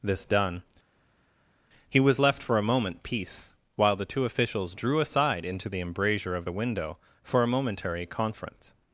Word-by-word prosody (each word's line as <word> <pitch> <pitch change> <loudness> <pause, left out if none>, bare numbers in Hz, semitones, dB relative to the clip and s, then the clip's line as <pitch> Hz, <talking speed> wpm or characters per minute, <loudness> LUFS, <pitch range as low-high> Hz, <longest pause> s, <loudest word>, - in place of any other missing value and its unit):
This 100 -2 -2
done, 95 -4 +1 1.3
he 135 - +6
was 135 -1 +5
left 140 0 +4
for 120 -5 +1
a 105 - +2
moment 115 -6 0
peace, 95 -9 -6 0.2
while 105 -1 +5
the 100 +1 -5
two 135 +6 -2
officials 105 -7 -1
drew 130 +10 +1
aside 140 - +1
into 95 +4 -5
the 95 -3 -4
embrasure 95 +1 -1
of 90 -1 -6
the 90 - -5
window 110 +3 -4 0.2
for 125 -1 +3
a - - +2
momentary 95 -9 -2
conference. 110 +2 -6
105 Hz, 170 wpm, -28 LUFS, 90-125 Hz, 1.3 s, he